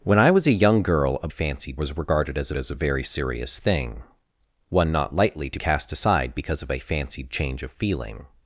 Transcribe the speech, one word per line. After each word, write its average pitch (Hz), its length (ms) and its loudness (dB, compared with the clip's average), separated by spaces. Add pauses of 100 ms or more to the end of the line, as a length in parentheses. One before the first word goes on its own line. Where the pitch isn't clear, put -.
"When 101 140 6
I 120 140 8
was 190 160 4
a 147 40 4
young 104 300 4
girl 73 400 2
a 82 60 -6
fancied 71 520 -6
was 71 220 -6
regarded 76 420 0
as 71 180 -4
as 67 140 -4
a 73 40 -6
very 69 280 -2
serious 62 560 0
thing, 64 440 -2 (680)
one 85 240 2
not 76 220 0
lightly 78 340 0
to - 100 -10
cast - 360 -2
aside 71 420 0
because - 280 -4
of 67 80 -12
a 67 80 -2
fancied 67 520 -6
change 67 320 -4
of - 100 -10
feeling." 67 540 -4 (200)